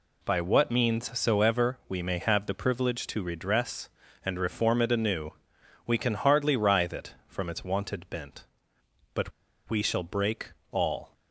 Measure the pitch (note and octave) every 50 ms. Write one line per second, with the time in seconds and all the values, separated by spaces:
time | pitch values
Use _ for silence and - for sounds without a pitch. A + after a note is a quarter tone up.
0 | _ _ _ _ _ - F#2+ F2 F2 F2+ G#2+ C3+ D3 - A#2+ B2 A#2+ A#2 A2+ A2
1 | - - - - - A#2+ G#2+ G2+ G#2 A2+ A2 B2 A#2+ B2 B2+ - _ _ F#2+ F2+
2 | F2 F2+ F2+ F2 - A2+ G#2+ G#2 F#2+ G2+ F#2+ - - B2+ B2 A#2+ B2+ B2 A#2+ -
3 | - - - A2 F#2 F2 E2+ D#2+ - F#2+ G#2 A#2 A#2+ - - - - - _ _
4 | - - - - - F#2+ F#2 F2+ F#2 F2 - - A2+ A2+ A#2 A#2+ A#2 A2+ B2 A2+
5 | A2 G#2+ F#2+ D#2+ D#2 D2+ - _ _ _ _ _ _ - - _ _ - A#2+ A2+
6 | - B2 G#2+ - - C#3 D3 D3 C#3+ D3+ C#3+ A#2 G#2 G2+ G2 F#2 F2 E2+ E2 D2+
7 | - - - - _ _ - - F#2 E2+ E2 - - F#2 F#2 G2+ G2 - G#2 F2
8 | - _ - E2 D2 C#2+ _ - - _ _ _ _ _ _ _ _ _ _ _
9 | _ _ _ - G2 - - _ _ _ _ _ _ - A2+ G#2+ G2+ - - G2+
10 | F2 E2+ - G2+ G2+ G#2 A2+ - - - - _ _ _ - F#2+ F2 D#2+ D2 -
11 | - - _ _ _ _